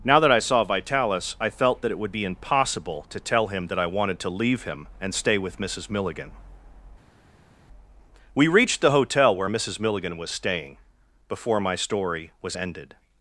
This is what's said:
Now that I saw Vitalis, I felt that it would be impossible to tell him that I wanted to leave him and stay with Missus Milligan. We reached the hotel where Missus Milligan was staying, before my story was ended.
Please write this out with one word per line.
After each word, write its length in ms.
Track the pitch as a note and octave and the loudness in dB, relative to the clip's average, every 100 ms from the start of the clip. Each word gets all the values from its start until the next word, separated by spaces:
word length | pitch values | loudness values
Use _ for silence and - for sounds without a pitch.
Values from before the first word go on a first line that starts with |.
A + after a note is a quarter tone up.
Now 160 | B2 D3+ | 6 6
that 120 | D#3 | 8
I 80 | A#2 | 4
saw 240 | - B2 | 4 2
Vitalis, 720 | G2 F#2+ - C3+ A#2 F#2 - - | 2 -2 -2 -2 0 -2 -4 -6
I 120 | A2 | -6
felt 320 | - B2+ B2+ | 2 2 2
that 80 | A#2 | -4
it 80 | F2+ | -4
would 140 | G#2+ | -6
be 120 | G#2+ | -4
impossible 800 | G2 F#2 - C#3 C3 A2 E2+ D2+ - | -4 -6 0 0 2 -2 -6 -8 -8
to 100 | G#2 | -12
tell 300 | - A#2 G#2 | 0 0 0
him 180 | G2 F2 | -4 -4
that 120 | F#2 | -2
I 80 | F2 | 0
wanted 320 | F#2+ G2+ F2 | 0 -2 -2
to 80 | F#2+ | -6
leave 340 | F#2 A#2 B2+ | -2 -2 -2
him 240 | - C#2+ - - | -4 -10 -14 -10
and 120 | G2 | -6
stay 240 | - - G#2 | -2 0 0
with 220 | F#2 - | -2 -6
Missus 300 | A2+ - - | -8 -8 -6
Milligan. 420 | G#2 F#2+ D2+ - - - - - - - - - _ _ _ _ _ _ - - - - - - - | -4 -4 -6 -14 -16 -20 -20 -20 -20 -20 -20 -20 _ _ _ _ _ _ -20 -20 -20 -20 -20 -6 2
We 100 | D#3+ | 4
reached 340 | F#3+ B3 - | 6 4 2
the 120 | D#3 | 4
hotel 420 | C#3+ B2 C#3+ C3 | 4 4 6 4
where 140 | - F#2+ | 4 0
Missus 340 | A2 - F#2+ | -2 -4 -2
Milligan 380 | A2 G#2 F2+ E2 | -2 -2 -4 -8
was 120 | E2+ | -8
staying, 460 | - G#2 F2 C#2 C#2 _ _ _ _ _ | -6 -2 -4 -6 -18 _ _ _ _ _
before 340 | G2 A#2+ G#2+ | -8 -2 0
my 140 | F#2+ | 0
story 580 | F2+ - G#2 F#2 E2 E2 _ | -2 -2 -2 -2 -6 -10 _
was 120 | F#2 | -10
ended. 440 | F2+ F2+ D#2+ C#2 - _ _ | -6 -8 -8 -18 -20 _ _